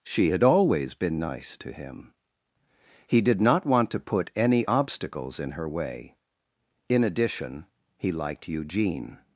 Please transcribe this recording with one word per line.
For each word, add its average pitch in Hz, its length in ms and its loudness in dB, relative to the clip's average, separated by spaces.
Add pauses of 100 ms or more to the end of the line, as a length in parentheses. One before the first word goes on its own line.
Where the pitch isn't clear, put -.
She 90 280 2
had 87 120 2
always 123 500 4
been 82 260 -2
nice 76 400 -6
to - 140 -12
him. 67 420 -14 (920)
He 117 140 4
did 101 200 4
not 131 240 4
want 123 260 2
to - 80 -4
put - 360 -2
any 120 320 2
obstacles 87 760 -2
in 71 140 -6
her 80 160 -6
way. 65 460 -8 (760)
In 123 140 2
addition, 82 640 -4 (300)
he 92 160 -2
liked 76 360 -6
Eugene. 78 680 -4 (160)